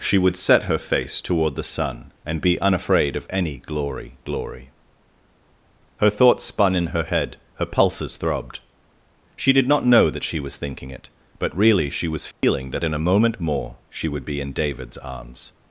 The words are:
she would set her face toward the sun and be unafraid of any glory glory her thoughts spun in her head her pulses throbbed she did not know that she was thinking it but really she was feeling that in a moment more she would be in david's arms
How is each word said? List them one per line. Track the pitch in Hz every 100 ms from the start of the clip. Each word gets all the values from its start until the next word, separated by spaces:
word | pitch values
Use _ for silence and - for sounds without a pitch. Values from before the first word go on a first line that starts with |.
she | - 98
would | 90
set | 90 - 127
her | 87 80
face | - 73 65 -
toward | - 85 78
the | 65
sun | 76 - 73 60 64 _
and | - 80
be | 90 87
unafraid | 98 90 - 90 73
of | 87 -
any | 95 85 67
glory | - 76 71 64 57 64
glory | 71 71 58 64 65 _ _ _ _ _ _ _ _ _ _ _ _ _
her | 107
thoughts | - 127 113
spun | - - 98
in | 92 82
her | 85
head | 80 85 69 - _ -
her | -
pulses | - 95 - 73 -
throbbed | 82 71 60 - _ _ _ _ _ _ _
she | - -
did | 135 127
not | 147
know | 123 120 82
that | 71
she | - 80
was | 69 -
thinking | 73 64 65
it | 65 - _ _ _
but | 87
really | 85 113 101 71
she | - 82
was | 78
feeling | - - 127 71 67
that | 71
in | 82
a | 78 82
moment | 101 117 -
more | 80 69 58 - _
she | - 80
would | 69
be | 67 71
in | 69
david's | 65 76 65 60 -
arms | 65 64 58 62 - _ _